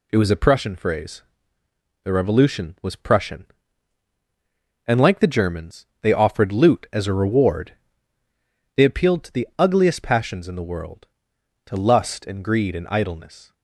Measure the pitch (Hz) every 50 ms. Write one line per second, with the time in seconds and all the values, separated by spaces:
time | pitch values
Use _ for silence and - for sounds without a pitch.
0 | _ _ - 110 110 98 104 - - 143 139 127 - 107 92 - - 92 82 76
1 | 78 - - - _ _ _ _ _ _ _ _ _ _ _ _ _ _ _ _
2 | _ 98 92 92 92 101 104 123 139 143 - - 90 82 - _ - 95 - _
3 | _ - 113 101 - - 80 76 95 _ _ _ _ _ _ _ _ _ _ _
4 | _ _ _ _ _ _ _ _ _ _ _ _ _ _ _ _ _ - 120 123
5 | 131 175 202 - - 170 - 120 98 90 85 82 82 82 - - _ _ _ _
6 | - 110 104 92 110 104 - - 107 95 98 110 160 175 - - - _ - 107
7 | 95 101 95 95 98 98 113 135 135 104 82 80 90 - _ _ _ _ _ _
8 | _ _ _ _ _ _ _ _ _ _ _ _ _ _ _ - 135 135 - -
9 | 175 180 180 165 - - _ 131 117 - _ - 180 190 180 190 185 175 156 -
10 | - - 123 117 113 - - 90 85 90 90 90 87 85 87 82 80 80 82 _
11 | _ _ _ _ _ _ _ _ _ _ _ _ _ - - 98 95 110 123 110
12 | 98 - - - - - 98 98 92 107 110 113 104 95 87 87 85 - 101 110
13 | 104 90 85 80 - 80 - - - _ _ _